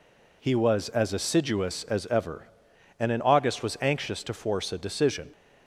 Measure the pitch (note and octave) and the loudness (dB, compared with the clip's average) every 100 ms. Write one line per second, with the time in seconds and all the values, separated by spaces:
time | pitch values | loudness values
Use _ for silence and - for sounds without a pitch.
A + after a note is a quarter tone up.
0 | _ _ _ _ C3+ B2 A2+ G#2 - A#2 | _ _ _ _ 0 2 4 2 0 0
1 | G#2+ F#2+ - E3 C#3 G#2 F#2 - - G#2+ | 0 -2 0 0 2 -2 -2 -6 -4 -4
2 | - A2+ F2+ D2+ - - _ _ _ _ | 0 -2 -2 -12 -14 -20 _ _ _ _
3 | A#2 A#2 B2+ C#3+ B2 - A2 - C3+ D3 | -2 4 6 6 4 -2 -6 -2 -2 -2
4 | - G2+ - A2+ A2+ G2 - F#2 F#2+ - | -4 -8 -8 -6 -2 -2 -4 -6 -8 0
5 | D3 - D2+ - _ _ | 0 0 -14 -20 _ _